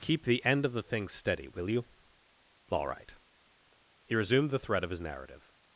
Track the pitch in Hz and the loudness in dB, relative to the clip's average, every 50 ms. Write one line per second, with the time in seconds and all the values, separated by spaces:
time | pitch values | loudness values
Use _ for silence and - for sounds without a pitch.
0 | - - 156 156 - 123 120 123 - 127 139 139 143 135 120 113 104 - 123 107 | 2 0 0 0 4 2 2 4 4 2 4 4 2 0 0 -2 -2 -2 -2 -2
1 | 101 90 - - - 104 90 76 69 67 - 90 87 98 113 123 120 - - _ | -2 -4 -8 -2 0 0 0 0 -4 -10 -6 -4 -2 0 0 0 -2 -4 -20 _
2 | _ _ _ _ _ _ _ _ _ _ _ _ _ - 90 78 73 67 64 - | _ _ _ _ _ _ _ _ _ _ _ _ _ -2 -2 0 0 -2 -4 -6
3 | - - - - _ _ _ _ _ _ _ _ _ _ _ _ _ _ _ _ | -12 -20 -20 -20 _ _ _ _ _ _ _ _ _ _ _ _ _ _ _ _
4 | _ - 113 113 104 92 123 135 151 147 131 131 - - 104 92 87 85 90 82 | _ 0 0 0 4 4 4 4 4 2 -2 -2 0 0 0 0 0 -2 -4 -6
5 | 85 80 71 67 67 65 65 - - - _ _ _ _ _ | -6 -6 -8 -8 -12 -14 -16 -20 -20 -20 _ _ _ _ _